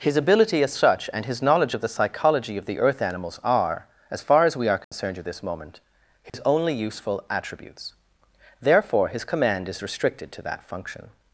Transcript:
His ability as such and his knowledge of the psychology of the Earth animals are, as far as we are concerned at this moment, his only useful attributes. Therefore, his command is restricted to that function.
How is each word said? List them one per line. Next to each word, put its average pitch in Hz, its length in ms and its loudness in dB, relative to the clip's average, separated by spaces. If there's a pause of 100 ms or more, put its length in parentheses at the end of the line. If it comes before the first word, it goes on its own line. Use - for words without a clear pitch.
His 147 160 2
ability 175 460 4
as 135 100 0
such - 400 4
and 107 140 -4
his 123 160 -4
knowledge 143 320 4
of 110 80 -4
the 113 60 -2
psychology 110 680 0
of 98 80 -6
the 98 140 -6
Earth 127 240 2
animals 90 420 -6
are, 98 400 0 (260)
as - 120 -8
far 156 240 6
as 156 100 0
we 120 100 -2
are 101 120 2
concerned - 400 -8
at 82 80 -12
this 85 160 -10
moment, 82 380 -8 (420)
his - 240 -16
only 160 260 2
useful 107 560 -4
attributes. - 640 -8 (720)
Therefore, 127 460 4
his 110 180 -8
command 104 420 0
is 95 140 -10
restricted - 500 -4
to - 100 -14
that 80 240 -8
function. - 440 -12 (240)